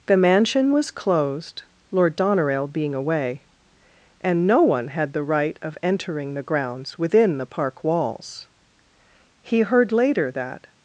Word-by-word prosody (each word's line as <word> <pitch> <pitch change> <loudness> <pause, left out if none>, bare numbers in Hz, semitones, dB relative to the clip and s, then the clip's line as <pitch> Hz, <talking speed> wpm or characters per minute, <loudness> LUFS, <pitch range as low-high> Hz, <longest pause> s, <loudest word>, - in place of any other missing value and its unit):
The 195 - +5
mansion 220 +10 +4
was 295 +1 +1
closed, 155 -4 -2 0.3
Lord 175 -4 +2
Doneraile 155 -8 +1
being 150 -1 -4
away, 135 -2 -3 0.8
and 180 0 +1
no 240 +10 +6
one 125 - +2
had 150 -1 -4
the 150 -1 -3
right 150 +1 -1
of 155 0 -9
entering 165 -6 -3
the 140 -2 -8
grounds 135 -1 -4
within 180 +1 +3
the 130 -1 -6
park 135 +1 -6
walls. 160 +1 -3 1.0
He 230 -1 +1
heard 245 +1 +3
later 240 - +2
that 130 0 -8
160 Hz, 145 wpm, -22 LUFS, 140-195 Hz, 1.0 s, no